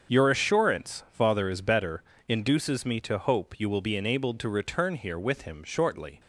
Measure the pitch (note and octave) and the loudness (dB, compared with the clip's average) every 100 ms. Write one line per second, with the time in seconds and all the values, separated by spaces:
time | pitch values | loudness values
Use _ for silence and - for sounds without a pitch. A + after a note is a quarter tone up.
0 | _ B2 C3+ C3 - G#3 G#3+ F2+ - - | _ 6 6 4 4 4 4 0 -4 -14
1 | - - A2 G#2 F#2+ F#2 G2 A2+ F2+ D#2+ | -16 2 2 4 0 -2 2 2 0 -8
2 | _ _ - A2+ A2 D3+ - C3 B2 A2+ | _ _ -2 0 2 0 0 -2 -2 -4
3 | - G#2 - A#2+ - - G#2 G2+ G#2 G2+ | -2 -2 0 0 -2 -4 -2 0 -2 -2
4 | G#2 C3+ C3 A2+ A#2 G#2 - - F3+ D#3 | -2 -2 -2 -4 -2 -2 -2 -2 -2 -4
5 | G2 E2+ G#2+ C#3 - D#2 D#2 - E3 - | -6 -4 -4 -4 -6 -14 -6 -2 -2 -2
6 | D2+ D2 | -14 -14